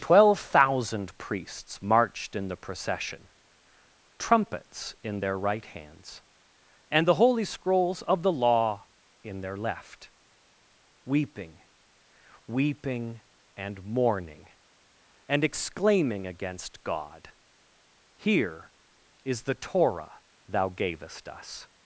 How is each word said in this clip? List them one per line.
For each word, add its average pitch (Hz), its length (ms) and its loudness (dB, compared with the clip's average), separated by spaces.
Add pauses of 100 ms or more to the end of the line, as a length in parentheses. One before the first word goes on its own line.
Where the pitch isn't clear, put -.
Twelve 202 380 8
thousand 127 800 2
priests - 640 -10
marched 110 540 2
in 98 100 -4
the 92 80 -6
procession, - 720 -8 (880)
trumpets - 880 -2
in 101 200 -4
their 95 180 -2
right 104 260 -2
hands, 78 560 -18 (720)
and 160 180 4
the 170 80 6
holy 233 300 4
scrolls 185 560 -2
of 175 200 0
the 185 100 2
law 117 560 2 (360)
in 98 160 -8
their 95 160 -6
left, - 540 -8 (960)
weeping 120 560 -4 (880)
weeping 123 760 -4 (340)
and 98 260 -10
mourning, 98 640 0 (800)
and 143 140 0
exclaiming 151 840 0
against 92 580 -10
God: 80 460 -8 (880)
"Here 107 540 0 (520)
is 131 200 -4
the 135 100 -2
Torah 107 680 0 (260)
Thou 95 220 0
gavest 90 580 -6
us. - 420 -16 (180)